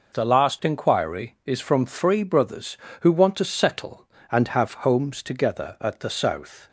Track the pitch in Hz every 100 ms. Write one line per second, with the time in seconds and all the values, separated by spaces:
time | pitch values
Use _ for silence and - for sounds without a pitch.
0 | _ - 117 127 143 - 165 151 - 104
1 | 78 90 117 _ - 127 - 139 127 -
2 | 175 208 196 160 123 - - - - -
3 | 170 165 190 196 190 - 175 - - -
4 | _ _ _ 120 120 127 113 - 139 123
5 | 143 - - 131 127 - 76 - 110 -
6 | 110 - 110 76 73 - -